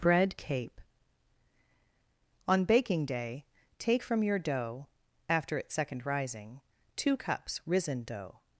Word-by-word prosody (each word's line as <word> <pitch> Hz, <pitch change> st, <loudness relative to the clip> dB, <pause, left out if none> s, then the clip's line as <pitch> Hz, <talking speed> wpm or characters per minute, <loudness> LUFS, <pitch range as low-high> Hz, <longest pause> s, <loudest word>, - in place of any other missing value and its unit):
BREAD 175 Hz, +2 st, +5 dB
Cape. 130 Hz, -6 st, -4 dB, 1.7 s
On 190 Hz, 0 st, +6 dB
baking 220 Hz, -, +5 dB
day, 125 Hz, 0 st, -4 dB, 0.3 s
take 235 Hz, +2 st, +3 dB
from 230 Hz, -2 st, +1 dB
your 205 Hz, -1 st, +3 dB
dough, 135 Hz, -5 st, -3 dB, 0.4 s
after 160 Hz, -2 st, +2 dB
its -, -, -6 dB
second 140 Hz, -5 st, -2 dB
rising, 130 Hz, -4 st, -4 dB, 0.4 s
two 280 Hz, -2 st, +3 dB
cups 260 Hz, -, -3 dB
risen 160 Hz, -8 st, 0 dB
dough. 100 Hz, -4 st, -10 dB
150 Hz, 120 wpm, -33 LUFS, 125-190 Hz, 1.7 s, On